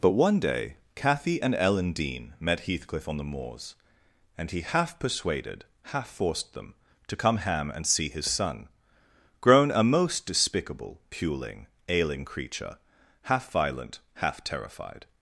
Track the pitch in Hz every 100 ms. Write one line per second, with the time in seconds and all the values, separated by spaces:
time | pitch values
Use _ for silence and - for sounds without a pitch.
0 | 92 101 185 208 80 62 57 - _ -
1 | 135 143 170 170 135 123 95 98 90 82
2 | 71 64 58 - 80 85 - 87 - 80
3 | 78 73 71 71 60 57 - - _ _
4 | _ _ _ - 82 90 82 160 165 -
5 | 127 - 87 71 57 50 - _ - 139
6 | 120 - 92 73 - - 50 - _ _
7 | - - 113 110 95 80 73 78 80 -
8 | 76 76 - - 95 57 - _ _ _
9 | _ _ _ _ 120 135 147 113 113 156
10 | 180 - - 87 - 98 - 76 50 -
11 | _ - 85 69 55 50 - _ - 87
12 | 80 69 69 - 62 - - - _ _
13 | _ _ - 127 - 87 73 65 60 -
14 | _ - 78 - - 69 50 - 50 -
15 | - _